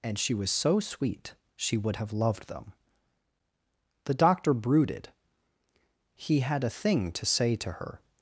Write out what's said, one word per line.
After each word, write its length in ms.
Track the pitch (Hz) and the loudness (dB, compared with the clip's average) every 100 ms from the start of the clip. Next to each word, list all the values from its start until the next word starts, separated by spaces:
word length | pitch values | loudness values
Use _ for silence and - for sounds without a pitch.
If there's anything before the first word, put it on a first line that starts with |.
And 140 | 120 104 | -4 -4
she 160 | - | -2
was 180 | 110 98 | 0 0
so 280 | - 143 208 | 0 2 2
sweet, 560 | 208 - 127 101 - - _ | 0 -4 -4 -4 -12 -18 _
she 220 | - - 113 | -8 -2 0
would 200 | 110 98 | 0 -2
have 140 | 107 | -4
loved 340 | 107 113 104 - | 0 0 0 -8
them" 260 | - - - _ _ _ _ _ _ _ _ _ _ _ _ | -12 -14 -20 _ _ _ _ _ _ _ _ _ _ _ _
The 100 | - | -4
Doctor 400 | 135 170 180 - | 4 6 6 2
brooded. 560 | 123 113 151 127 - - _ _ _ _ _ _ _ _ _ _ | 2 4 4 2 -4 -12 _ _ _ _ _ _ _ _ _ _
He 260 | _ - 147 | _ 0 0
had 240 | 127 147 | 2 -2
a 60 | 123 | -2
thing 420 | - 208 165 90 | -2 0 0 0
to 140 | - - | -4 -2
say 300 | - 120 113 | 0 2 0
to 160 | - | -4
her. 280 | - - - _ _ | -8 -12 -14 _ _